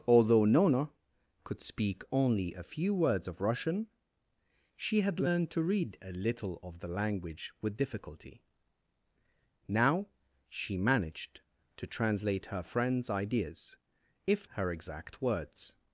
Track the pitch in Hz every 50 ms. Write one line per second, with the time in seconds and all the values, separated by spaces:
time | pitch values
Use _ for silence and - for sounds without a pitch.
0 | - - 120 120 113 110 117 110 107 104 113 151 202 180 131 127 147 156 _ _
1 | _ _ _ _ _ _ _ _ _ - 101 - - - - - 110 101 95 -
2 | - _ - 135 135 127 113 101 92 87 82 87 85 - - 151 170 202 202 185
3 | 165 135 107 95 90 92 85 - 95 107 120 - - 156 170 202 226 _ _ _
4 | _ _ _ _ _ _ _ _ _ _ _ _ _ _ _ - - - 214 214
5 | 190 202 170 170 - 175 175 175 170 156 - 170 160 170 208 208 165 113 92 -
6 | - 95 92 92 98 113 123 - - 95 87 - - 90 85 85 87 87 85 98
7 | 104 107 104 95 85 82 80 - - - _ _ - 107 104 113 139 - - 107
8 | - - 78 - - 71 - - _ _ _ _ _ _ _ _ _ _ _ _
9 | _ _ _ _ _ _ _ _ _ _ _ _ _ - 101 110 117 135 156 185
10 | 208 _ _ _ _ _ _ _ _ _ - - - - 98 90 95 120 135 120
11 | 87 80 - - - - _ - _ _ _ _ _ _ _ - - - - -
12 | 117 110 107 98 104 104 101 95 - - - 92 87 - - 120 120 127 127 127
13 | 123 - 104 98 98 107 123 117 90 76 82 - - - - _ _ _ _ _
14 | _ _ _ _ _ - 208 202 - _ - - 95 90 85 85 - - 76 76
15 | - - - - 131 123 107 87 76 - _ - - - - _ _ _